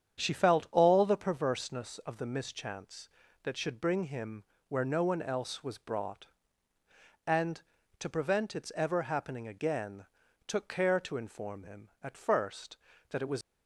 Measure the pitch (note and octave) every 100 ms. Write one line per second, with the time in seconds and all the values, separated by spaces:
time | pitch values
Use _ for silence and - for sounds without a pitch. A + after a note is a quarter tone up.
0 | _ - - D#3 F#3 E3 - F3 E3+ F#3+
1 | G3+ G3 F#3+ D3 C#3+ B2 - B2+ A2+ -
2 | - A2+ B2 C3 - - A#2+ G2 G2 -
3 | - _ _ _ - B2+ D#3+ A#2+ E3+ F#3
4 | D#3+ C#3 A2 A2 - _ _ C3+ C3 D#3
5 | F3 F3 C3+ C3 B2 - C#3 A2+ - G#2+
6 | G2+ G2+ - _ _ _ _ _ _ _
7 | - _ - D#3+ E3 D#3+ _ _ _ _
8 | - D#3+ C#3+ G3 G#3+ D#3+ - - D#3 F3
9 | C#3 D3+ - B2+ A2+ G2+ D#3 C#3+ G#2 G2
10 | F#2+ _ _ _ - G#3 - - F#3 F#3
11 | - C#3 A2+ - G#2 G2+ G2 G2+ G#2+ _
12 | C3+ - - F3+ D3 - - - _ -
13 | _ C3+ C3+ C3+ - _